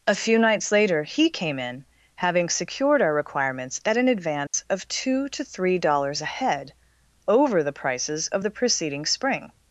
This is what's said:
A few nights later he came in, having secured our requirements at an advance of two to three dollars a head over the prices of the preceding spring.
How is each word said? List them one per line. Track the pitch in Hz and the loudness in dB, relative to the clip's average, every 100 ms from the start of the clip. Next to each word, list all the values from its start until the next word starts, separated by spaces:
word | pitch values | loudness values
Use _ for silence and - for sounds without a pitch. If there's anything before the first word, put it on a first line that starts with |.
| - | 2
A | |
few | 202 220 226 | 0 2 4
nights | 226 202 - | 4 2 2
later | 208 208 160 | 4 4 2
he | 151 - 320 | 0 2 2
came | - 165 135 | 2 -4 -4
in, | 123 127 - _ _ | -6 -10 -16 _ _
having | - 180 175 175 | -2 2 2 2
secured | - 175 - 277 285 | -2 -4 -2 2 4
our | 175 | 4
requirements | 151 143 143 135 131 131 - | 2 -2 -2 -2 -4 -8 -4
at | 202 226 | 0 2
an | 254 | 2
advance | 226 165 147 143 - - | 2 -2 -4 -4 -6 -4
of | 196 - | -6 -4
two | - 262 262 277 | -6 -2 -2 -4
to | - | -8
three | 277 - 185 180 | -10 -2 0 2
dollars | 165 143 139 147 | 2 2 0 -4
a | 151 | -6
head | - 262 143 139 _ _ _ _ _ - | -4 -2 -2 -6 _ _ _ _ _ 2
over | 220 285 190 | 4 4 2
the | 147 | 0
prices | - 139 127 - 151 - | -2 -4 -4 -4 -4 -4
of | 196 | -2
the | 180 | -4
preceding | - 247 - 160 143 151 | -2 -2 0 -2 -4 -4
spring. | - 269 175 - _ _ | -2 -2 -4 -8 _ _